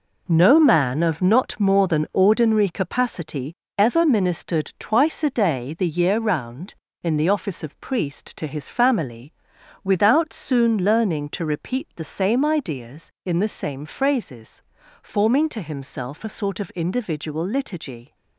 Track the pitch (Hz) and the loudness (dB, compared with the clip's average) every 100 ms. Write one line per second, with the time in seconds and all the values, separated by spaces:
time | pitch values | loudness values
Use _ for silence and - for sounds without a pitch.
0 | _ _ - 165 185 311 294 165 127 139 | _ _ 0 4 6 6 6 4 2 0
1 | 170 156 185 233 - - 196 196 190 151 | 0 2 2 2 2 -2 2 4 4 0
2 | 156 - 190 220 226 214 202 - 180 - | 0 2 4 4 2 2 0 -2 -4 -2
3 | 247 - - 143 131 - _ - 220 330 | -2 -4 -6 -6 -6 -10 _ 0 2 4
4 | 330 220 180 170 - 165 151 _ - 220 | 2 4 2 -2 -2 -2 -2 _ -2 2
5 | 311 - 294 - 190 131 123 165 175 156 | 2 0 -2 2 0 0 -6 -4 -2 0
6 | 175 220 220 156 117 123 185 - _ _ | 0 2 0 -2 -4 -10 -14 -16 _ _
7 | 170 151 160 202 - - 156 _ - 262 | -2 0 2 0 -2 -8 -10 _ -4 -4
8 | 143 - - - 147 151 - - 247 220 | -4 -8 -16 -10 -6 -6 -8 0 2 2
9 | 131 117 135 _ _ _ - - 190 185 | -2 -8 -16 _ _ _ -20 -10 -2 2
10 | 208 285 320 - - 247 233 220 185 226 | 4 4 0 -8 -2 2 2 2 2 2
11 | 220 156 147 - 160 151 - 254 - - | 2 0 -4 -4 -2 -4 -2 -6 -6 -10
12 | 160 - 196 247 302 311 220 135 117 147 | -10 -2 0 2 2 0 -2 -6 -8 -14
13 | - _ 185 170 208 - 165 135 151 - | -16 _ -2 0 0 -2 -6 -4 -10 -2
14 | 269 277 - 120 110 - _ _ - - | 0 0 -4 -14 -16 -20 _ _ -20 -20
15 | - - 214 262 311 226 147 139 135 - | -6 0 2 2 0 -2 -6 -6 -6 -6
16 | 123 147 - - 202 190 185 - 170 247 | -6 -6 -10 -4 -4 -4 -6 -4 -2 -2
17 | 208 151 160 151 180 262 - 175 - 120 | -4 -6 -4 -4 -2 -4 -4 -8 -8 -12
18 | 120 _ _ | -14 _ _